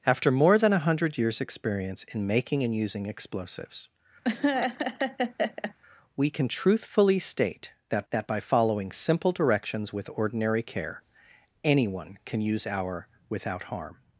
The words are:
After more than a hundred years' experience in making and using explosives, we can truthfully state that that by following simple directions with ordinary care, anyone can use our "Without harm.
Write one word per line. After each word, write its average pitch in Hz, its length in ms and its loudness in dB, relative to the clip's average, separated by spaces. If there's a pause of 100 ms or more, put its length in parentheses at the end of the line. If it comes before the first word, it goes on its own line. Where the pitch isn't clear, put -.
After - 280 4
more 156 260 6
than 214 160 4
a 190 60 4
hundred 156 400 0
years' 113 200 0
experience 98 640 -4
in 107 200 -4
making 120 380 2
and 117 100 0
using 104 320 -2
explosives, - 840 -8 (2250)
we 143 140 2
can 131 180 0
truthfully 196 680 4
state - 540 -2 (180)
that 104 220 -2
that 110 180 -2
by 107 140 -2
following 110 500 2
simple 175 420 0
directions 110 600 0
with 101 220 -6
ordinary 110 480 0
care, - 400 -8 (600)
anyone 98 640 2
can 110 160 -4
use 107 240 0
our 92 420 -4 (220)
"Without 95 360 -4
harm. 85 360 -10 (180)